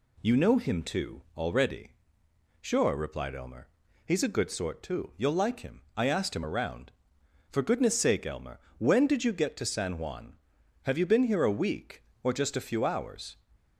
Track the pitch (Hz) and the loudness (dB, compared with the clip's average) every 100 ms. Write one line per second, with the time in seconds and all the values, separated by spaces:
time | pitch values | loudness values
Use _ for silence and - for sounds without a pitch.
0 | _ _ 110 123 185 254 - 90 78 95 | _ _ 2 6 6 4 2 -2 -2 -4
1 | 64 55 - - 82 107 127 73 - _ | -4 -10 -16 -4 0 2 0 -2 -14 _
2 | _ _ _ _ _ _ - 254 143 71 | _ _ _ _ _ _ -2 2 2 0
3 | 76 - 69 67 64 62 - _ _ _ | -4 -4 -6 -6 -12 -14 -20 _ _ _
4 | - 185 240 147 95 - 82 - - 180 | -2 0 0 0 -2 -2 -4 -4 -6 -6
5 | - - 131 165 214 247 67 55 _ - | -6 -2 0 2 0 -4 -12 -16 _ -2
6 | 127 170 190 90 78 101 107 60 - _ | 0 0 -2 -4 -4 -4 -4 -8 -16 _
7 | _ _ _ _ _ 139 131 247 240 - | _ _ _ _ _ -2 0 2 2 2
8 | 139 98 80 65 64 58 _ - 117 214 | 2 2 0 -8 -12 -16 _ 0 4 6
9 | 277 277 240 175 147 - 120 - 92 82 | 6 4 0 0 -4 -2 -6 -2 -2 -2
10 | 78 60 57 - _ _ _ _ - 139 | -6 -8 -14 -20 _ _ _ _ -4 0
11 | 175 233 247 196 123 104 196 - - - | 4 4 4 4 2 2 -2 -2 -10 -20
12 | _ _ 127 127 139 127 - 113 139 156 | _ _ -2 0 -2 -2 -4 -2 0 -2
13 | 58 50 - - _ _ _ | -8 -12 -16 -16 _ _ _